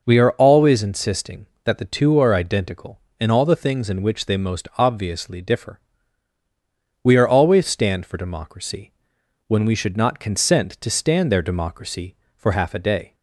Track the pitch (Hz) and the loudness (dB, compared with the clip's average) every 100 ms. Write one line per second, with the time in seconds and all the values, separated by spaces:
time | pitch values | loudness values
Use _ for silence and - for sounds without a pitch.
0 | - 120 123 - 135 147 151 123 101 98 | 4 4 4 4 6 6 6 2 -2 -6
1 | - 95 - 95 104 _ - - 113 - | -6 -6 -8 -16 -20 _ -4 -4 -6 -2
2 | 147 151 127 95 90 101 92 92 - - | 2 4 2 0 0 -4 -4 -12 -16 -20
3 | _ _ 113 117 147 170 139 131 104 92 | _ _ 2 2 2 0 0 -4 -4 -2
4 | 104 107 - 98 92 87 - - 127 110 | -4 -4 -4 -4 -4 -8 -10 -2 -2 0
5 | 90 85 - 90 90 120 - - _ _ | -8 -8 -12 -14 -4 -4 -4 -20 _ _
6 | _ _ _ _ _ _ _ _ _ _ | _ _ _ _ _ _ _ _ _ _
7 | 123 123 123 127 160 190 - - 107 92 | 2 4 4 4 4 4 0 -2 -2 -2
8 | 87 87 90 80 82 92 - 104 104 _ | -8 -10 -8 -10 -12 -14 -14 -14 -16 _
9 | _ _ _ _ _ 107 110 113 104 98 | _ _ _ _ _ 0 2 0 -2 -2
10 | 117 - - 98 - 165 - - 117 - | -2 -2 -6 -4 0 0 0 -10 -8 -4
11 | - 170 170 95 85 90 82 - - - | 0 0 2 0 0 -4 -6 -8 -14 -12
12 | 90 _ _ _ 110 98 90 98 104 101 | -12 _ _ _ -2 0 -2 -4 -2 -4
13 | - _ | -6 _